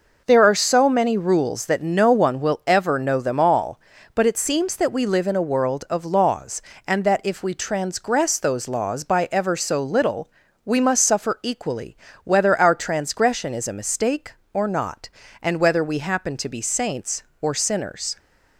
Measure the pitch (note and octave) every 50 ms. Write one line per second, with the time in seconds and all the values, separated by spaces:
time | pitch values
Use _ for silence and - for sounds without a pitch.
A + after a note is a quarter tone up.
0 | _ _ _ _ _ - B3 A#3 A3 G#3 G#3 - - - - B3 C4+ C#4 C4 A#3+
1 | A#3 A#3+ A3+ G3+ E3+ F3+ F#3 E3 C#3 A#2+ A2 A#2 - - D#3 - D3 E3 E3+ F#3+
2 | G#3+ A#3 B3 A3 F3 C3+ B2+ C3 C#3+ D3+ D3+ - _ D#3 F3+ G3 F#3 F3+ C#3+ C3+
3 | C3 C3+ C3+ C3 B2 B2+ B2 C#3+ D#3+ F3 D#3+ A#2+ E2 C2+ - _ _ _ _ -
4 | - _ _ - A3 A#3 G#3+ - - - C#4+ D#4+ F4+ F#4 - - F4 - G#3+ C4
5 | B3+ G#3 F#3+ F#3 F3 G3 G3 F#3+ F3 D3+ C3+ C3 C3 B2+ C3+ C#3+ - _ E3 E3+
6 | E3 E3 F3+ G3 F#3+ D#3+ G#2+ D#2 C2 - - - - - - - _ - F#3+ G3
7 | F#3+ G3+ G3 - - G3 F3+ - - F#3+ F3 - - - G#3+ F#3+ F#3 F#3 F3 -
8 | - G#3+ A#3 C#4 D#4+ - - - - D3 C3 B2 A2+ B2+ B2 A#2+ G#2 G2 A2 C#3
9 | D3+ - F#3+ F3+ F3 - - F#3+ F#3 F#3 F3 - - - D#3+ C#3+ C#3 C3+ E3+ B3+
10 | - E3 G#2+ G#2+ D3+ _ _ _ _ _ _ _ _ - A#3 B3+ B3+ C4 C4 B3
11 | - - A3 G3+ - A3+ - _ - A#3+ A#3+ _ - D#3+ B2 A2+ A#2+ B2 - _
12 | - - - - _ - F#3 G3 F#3+ G3 F#3+ - F3+ F3 E3+ - - - E3 D#3
13 | D3 C#3+ - - A3 A#3+ A#3+ - - D3 B2 A#2+ A#2 A#2 G2 G2+ G#2 - - -
14 | A3 A#3 C#4+ D4 _ - - _ _ _ _ G3 G#3 G#3+ F#3 D#3+ A#2+ F#2 - _
15 | - - _ - - - - - - E3+ F3 D#3+ E3+ E3+ E3 E3+ D#3+ D3+ D#3 D3
16 | C#3+ F3+ F#3+ F#3 _ E3+ C#3 C3+ - C3 C3 A#2 A2+ - - - B3 A3+ C#3 B2
17 | - - - - _ _ _ _ - D3+ C#3+ - - - G#3+ F#3 C3 F2 - -
18 | - - - _ _ _ _ _ _ _ _